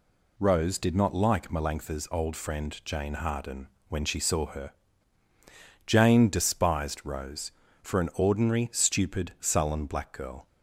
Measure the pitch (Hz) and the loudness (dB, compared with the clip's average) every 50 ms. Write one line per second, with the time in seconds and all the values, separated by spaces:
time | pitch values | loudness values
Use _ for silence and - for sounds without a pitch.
0 | _ _ _ _ _ _ _ _ 98 101 92 82 80 90 95 - - 92 80 98 | _ _ _ _ _ _ _ _ 4 4 4 4 4 0 -2 -2 -2 0 2 2
1 | 101 95 - 90 101 113 110 87 - - 87 80 78 78 78 80 - - 80 76 | 2 2 2 2 2 2 2 0 -2 -4 -4 -2 -2 -2 -2 -4 -6 -6 -6 -6
2 | - - - 85 80 80 78 - - - 76 73 76 76 - - _ - 80 76 | -6 -4 -4 -2 -2 -2 -6 -6 -8 -6 -4 -4 -4 -6 -8 -10 _ -8 -6 -6
3 | 73 73 73 71 82 82 73 69 69 69 65 67 67 - _ _ _ _ - 76 | -6 -6 -6 -4 -4 -4 -4 -4 -8 -10 -12 -12 -14 -16 _ _ _ _ -4 -4
4 | 76 - - 82 - - 90 80 76 - - 69 69 71 _ _ _ _ _ _ | -4 -4 -4 -2 -2 -2 -2 -2 -2 -6 -8 -12 -12 -12 _ _ _ _ _ _
5 | _ _ _ _ _ _ _ _ _ - - - - - - _ _ - - 110 | _ _ _ _ _ _ _ _ _ -20 -20 -20 -20 -20 -20 _ _ 2 4 6
6 | 113 117 117 120 117 104 - 92 - - - - 92 87 80 73 73 73 - - | 8 8 8 8 6 6 4 0 -2 -2 0 2 2 2 2 0 -2 -6 -8 -10
7 | - 71 69 67 67 67 76 - - - _ _ _ _ _ _ - - - 95 | -8 -8 -8 -8 -8 -10 -10 -12 -12 -14 _ _ _ _ _ _ -8 -2 0 0
8 | 85 73 - - 92 98 104 104 117 113 113 117 120 120 - - - - - - | 0 0 0 2 2 2 4 4 2 2 2 0 -2 -2 -2 -2 0 0 2 0
9 | 95 87 - 95 90 - - _ - - - 92 78 76 76 78 76 69 80 71 | 0 0 -2 -6 -6 -6 -10 _ -6 0 2 2 2 2 -2 -2 -4 -4 -6 -6
10 | 71 _ - - 67 65 65 67 - _ _ _ | -6 _ -12 -12 -10 -10 -10 -14 -16 _ _ _